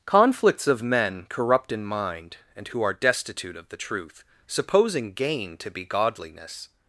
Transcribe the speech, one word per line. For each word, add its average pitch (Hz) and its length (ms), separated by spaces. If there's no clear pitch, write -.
Conflicts 220 600
of 127 140
men 110 480
corrupt 123 420
in 110 140
mind 92 520
and 101 140
who 117 120
are 98 120
destitute 95 640
of 85 120
the - 80
truth, - 480
supposing 165 640
gain 113 460
to 107 120
be 90 140
godliness. 87 840